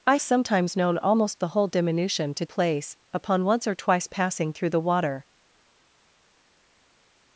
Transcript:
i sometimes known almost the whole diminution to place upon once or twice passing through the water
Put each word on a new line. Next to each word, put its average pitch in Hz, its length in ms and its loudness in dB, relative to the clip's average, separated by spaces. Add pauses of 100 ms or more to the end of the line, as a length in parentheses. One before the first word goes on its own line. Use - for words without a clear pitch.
i 269 120 6
sometimes 220 560 2
known 175 220 2
almost 214 420 2
the 180 80 -2
whole 202 200 0
diminution 170 640 -2
to - 140 -6
place 165 500 -2 (160)
upon 185 320 0
once 226 200 0
or 208 80 -2
twice 180 320 0
passing 180 460 -4
through 170 180 -2
the 165 100 2
water 160 440 -2 (2000)